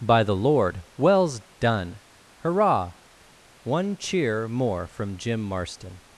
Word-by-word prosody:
By 115 0 +6
the 105 -1 0
Lord, 95 -4 +2 0.2
wells 170 - +4 0.2
done! 110 -7 0 0.4
Hurrah! 165 - +2 0.7
One 190 +5 -1
cheer 115 - -1
more 115 -7 -2
from 100 -2 -8
Jim 115 +3 -3
Marston!' 90 -2 -8
115 Hz, 115 wpm, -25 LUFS, 95-155 Hz, 0.7 s, By